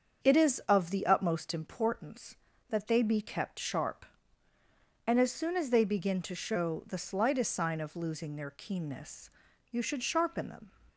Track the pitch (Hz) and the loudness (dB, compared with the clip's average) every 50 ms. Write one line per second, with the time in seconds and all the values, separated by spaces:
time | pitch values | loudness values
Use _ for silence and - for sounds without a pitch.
0 | _ _ _ _ _ 269 269 320 320 294 247 - - - 202 196 175 165 202 190 | _ _ _ _ _ 6 8 8 6 4 2 -2 2 4 4 4 4 0 -2 -2
1 | - - 190 - - 175 165 165 - - - 160 156 - - - 226 226 - - | 4 4 4 4 4 0 -2 -2 -4 -6 -6 -8 -8 -10 -6 -2 -2 -2 -2 -4
2 | 160 147 - - - - - _ _ _ _ _ _ _ 226 208 - - 226 240 | -10 -16 -14 -16 -18 -20 -20 _ _ _ _ _ _ _ -4 -4 0 2 2 4
3 | 240 214 220 214 214 - - 175 147 - _ - - - - 170 147 95 - _ | 4 4 2 0 0 -2 -4 -4 -4 -4 _ -10 -8 -2 -2 0 -2 -2 -4 _
4 | - - _ _ _ _ _ _ _ _ _ _ _ _ _ _ _ _ _ _ | -18 -20 _ _ _ _ _ _ _ _ _ _ _ _ _ _ _ _ _ _
5 | _ - 240 247 254 247 - - 320 330 359 370 311 247 247 226 220 185 214 196 | _ 2 4 4 4 2 0 -4 -4 -2 0 -2 0 4 4 4 4 4 0 0
6 | 170 196 190 185 170 - 180 - - - 165 175 175 165 160 - - - - 170 | 0 0 0 0 -2 -6 -8 -8 -4 -2 0 0 0 0 -2 -4 -6 -8 -8 -8
7 | - - - 190 214 269 285 262 202 - - - 170 160 160 156 156 147 - 170 | -6 -4 0 0 2 2 2 0 -2 -2 -2 -2 -2 -2 -2 -4 -6 -6 -6 -4
8 | 170 165 156 - 165 147 147 147 147 143 - - - - 196 180 165 147 131 - | -4 -4 -4 -4 -6 -8 -6 -6 -8 -8 -10 -14 -8 -6 -4 -4 -4 -4 -6 -8
9 | 143 - - - - - _ _ _ _ _ _ _ _ - 233 233 - 294 254 | -10 -14 -16 -16 -18 -20 _ _ _ _ _ _ _ _ -4 -4 -2 -2 -4 -4
10 | - - - 330 339 330 - 190 - - - - - 190 _ _ - - _ | -4 0 0 0 0 0 -2 -6 -6 -6 -10 -14 -18 -20 _ _ -20 -20 _